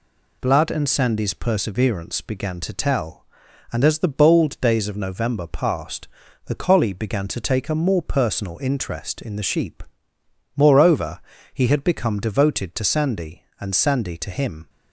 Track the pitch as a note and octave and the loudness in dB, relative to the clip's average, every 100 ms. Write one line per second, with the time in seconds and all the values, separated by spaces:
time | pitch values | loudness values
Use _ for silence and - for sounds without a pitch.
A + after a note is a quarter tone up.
0 | _ _ _ _ B2+ C#3 D#3+ D#3 D3 - | _ _ _ _ 2 2 2 0 -2 0
1 | B2 A2 G#2 - B2 G#2 - G2+ B2+ F#2 | 0 0 -2 -2 -2 -2 -2 0 0 0
2 | E2 - - G2+ G2 F2 - F#2+ C#3+ B2 | -6 -10 -8 -6 -6 -6 -8 -4 -2 -2
3 | D#2+ - _ _ _ _ - A#2+ D3 D#3 | -4 -12 _ _ _ _ -6 2 2 2
4 | E3+ - D3+ E3+ D#3 - B2 A2+ G#2 G2+ | -2 4 6 6 2 0 0 2 -2 -4
5 | F#2+ F#2+ A#2 A2 E2+ - A#2+ E2 D#2+ - | -6 -2 -2 -2 -4 -4 -2 -4 -8 -14
6 | - - - _ - - - F#3 A2+ F#2 | -16 -20 -20 _ -10 -6 2 4 4 -2
7 | G#2+ G2+ G2 - - C3 - D#3 F3 F#3+ | -4 -4 -4 -6 0 0 0 -2 2 0
8 | - C#3 A#2 - F#2+ E2 C3 C3+ - D#2+ | 0 0 0 -2 -8 -6 -4 -4 -4 -8
9 | - - - G#2 - E3+ F#2+ _ - _ | -8 -10 -8 -6 -4 -4 -6 _ -16 _
10 | _ _ _ _ _ - D3 C3+ E3+ C#3+ | _ _ _ _ _ 4 6 8 6 4
11 | D#2 E2 - - - - B2 C#3+ F3+ E3+ | 0 -8 -18 -20 -14 -2 2 2 0 0
12 | A#2 G#2 G#2+ G2+ D3+ - F#2 - - D3+ | -2 0 0 2 2 2 -8 -4 -2 0
13 | D3 G2+ D#2+ - _ _ G2 F#2+ D3+ C3+ | 0 -2 -6 -12 _ _ -4 0 0 0
14 | F2+ E2 - F2+ C3 D#2 D#2+ _ _ | -2 -6 -6 -4 -4 -6 -16 _ _